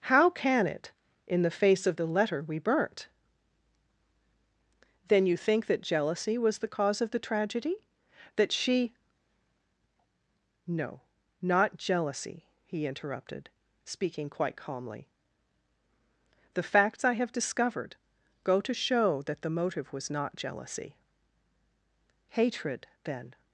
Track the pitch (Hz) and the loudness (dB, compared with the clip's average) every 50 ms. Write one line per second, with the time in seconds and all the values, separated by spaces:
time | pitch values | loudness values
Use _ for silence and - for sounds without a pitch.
0 | - - 262 269 330 359 349 - - 269 262 247 196 151 - - - - _ _ | 2 6 6 8 8 6 4 2 2 2 4 4 4 2 0 -6 -12 -18 _ _
1 | _ _ _ _ _ - 180 180 175 170 - - 208 196 190 190 - 190 160 - | _ _ _ _ _ 0 2 2 2 2 2 4 6 6 6 6 4 -2 0 0
2 | 165 160 160 185 220 214 175 139 156 156 180 160 - 220 262 311 208 - _ - | -4 0 2 2 2 2 0 -6 -4 -6 -6 -2 0 0 2 2 0 -2 _ -16
3 | - - _ _ _ _ _ _ _ _ _ _ _ _ _ _ _ _ _ _ | -18 -18 _ _ _ _ _ _ _ _ _ _ _ _ _ _ _ _ _ _
4 | _ _ _ _ _ _ _ _ _ _ _ _ _ _ _ _ - _ _ _ | _ _ _ _ _ _ _ _ _ _ _ _ _ _ _ _ -20 _ _ _
5 | _ - 220 196 190 185 175 170 - - 214 226 214 - 185 - - - 180 156 | _ 4 4 6 6 4 2 2 2 2 2 2 2 0 -2 0 0 -2 0 0
6 | 143 151 170 - - 220 220 247 233 220 214 - - 214 - - 202 202 208 - | 2 0 -2 -2 -2 -2 -2 2 2 0 0 0 -8 -8 -2 0 2 2 2 0
7 | 240 214 - 233 - - 226 214 214 208 - 240 - 302 370 427 _ _ _ _ | -2 -2 -2 -6 -4 -2 -2 -2 -2 -2 -4 -4 -4 -4 -6 -6 _ _ _ _
8 | _ _ _ - - - _ - 214 - - - - 262 254 254 247 233 _ _ | _ _ _ -20 -20 -6 _ 0 2 2 0 -2 0 0 2 2 0 -2 _ _
9 | _ _ _ _ _ _ _ _ _ _ _ _ _ _ _ _ _ _ _ _ | _ _ _ _ _ _ _ _ _ _ _ _ _ _ _ _ _ _ _ _
10 | _ _ _ _ _ _ _ _ _ _ _ _ _ 175 170 160 143 - - 135 | _ _ _ _ _ _ _ _ _ _ _ _ _ -6 -4 -4 -4 -6 -8 -14
11 | _ _ _ _ _ _ _ _ - 180 180 180 196 - - - - - 185 175 | _ _ _ _ _ _ _ _ 0 2 4 4 4 2 0 -8 -2 0 0 0
12 | 165 143 135 - - - - 170 _ _ _ _ _ _ - 160 151 135 139 - | 0 -2 -4 -8 -10 -12 -14 -14 _ _ _ _ _ _ -6 -4 -4 -4 -6 -6
13 | - 143 131 123 _ - 135 139 139 - _ _ _ _ _ _ _ - - _ | -8 -8 -8 -8 _ -12 -12 -12 -12 -16 _ _ _ _ _ _ _ -16 -8 _
14 | 196 170 - - 147 143 - - 156 135 - - - - 139 123 127 117 107 120 | -6 -4 -4 -6 -10 -10 -4 -4 -4 -4 -4 -10 -10 -10 -10 -8 -8 -10 -12 -14
15 | - _ _ _ _ _ _ _ _ _ _ _ _ _ _ _ _ _ _ _ | -16 _ _ _ _ _ _ _ _ _ _ _ _ _ _ _ _ _ _ _
16 | _ _ _ _ _ _ _ _ _ _ _ 180 170 - - 202 202 220 - - | _ _ _ _ _ _ _ _ _ _ _ -6 -4 4 4 4 4 4 0 0
17 | - 247 240 214 247 226 - 240 - - - - 240 247 - 135 110 - - _ | 0 0 0 0 -4 -4 -4 -6 -4 -4 -2 -2 -2 -2 -2 -6 -10 -10 -14 _
18 | _ _ _ _ _ _ _ _ _ - 185 196 202 - 240 - - - 262 240 | _ _ _ _ _ _ _ _ _ 2 2 2 2 -2 -6 -4 -2 0 2 2
19 | 226 196 151 135 143 - 147 _ - 160 160 170 175 180 - 165 131 - - 135 | 4 2 2 0 -2 -6 -6 _ -4 -4 -2 0 -2 -2 -2 -6 -8 -6 -10 -10
20 | - - 147 147 143 - - - - 135 135 127 127 - - - - - - _ | -8 -6 -4 -4 -4 -6 -8 -8 -10 -8 -8 -10 -12 -10 -10 -10 -10 -12 -16 _
21 | _ _ _ _ _ _ _ _ _ _ _ _ _ _ _ _ _ _ _ _ | _ _ _ _ _ _ _ _ _ _ _ _ _ _ _ _ _ _ _ _
22 | _ _ _ _ _ _ - 226 226 247 - - - 156 127 113 - _ _ _ | _ _ _ _ _ _ 0 0 0 0 0 -4 -6 -6 -6 -8 -10 _ _ _
23 | _ - 139 123 120 120 131 _ _ _ | _ -8 -8 -8 -10 -14 -20 _ _ _